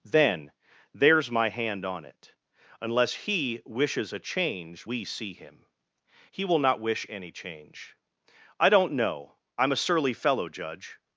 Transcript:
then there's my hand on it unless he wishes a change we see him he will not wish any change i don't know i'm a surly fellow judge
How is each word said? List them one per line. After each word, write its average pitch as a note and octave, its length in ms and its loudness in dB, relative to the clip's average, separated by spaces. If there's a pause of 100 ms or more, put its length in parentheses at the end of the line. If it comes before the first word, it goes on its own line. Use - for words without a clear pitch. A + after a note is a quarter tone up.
then G#2 480 2 (420)
there's C#3 360 4
my A2+ 200 2
hand G#2+ 360 -4
on F2+ 200 -6
it - 280 -20 (480)
unless A#2 320 0
he C#3 520 -4
wishes B2+ 460 -2
a G2+ 80 -6
change F#2 640 -6
we A#2+ 200 -6
see G2+ 280 -10
him D#2 320 -20 (640)
he F#3+ 140 -6
will F3 140 2
not C3 220 2
wish A2 280 -2
any F#2 240 -12
change - 640 -16 (640)
i F#3 100 6
don't F#3+ 220 6
know F2 420 -2 (240)
i'm C3+ 140 2
a C3 40 2
surly D3 380 2
fellow A#2+ 340 0
judge E2 500 -12 (180)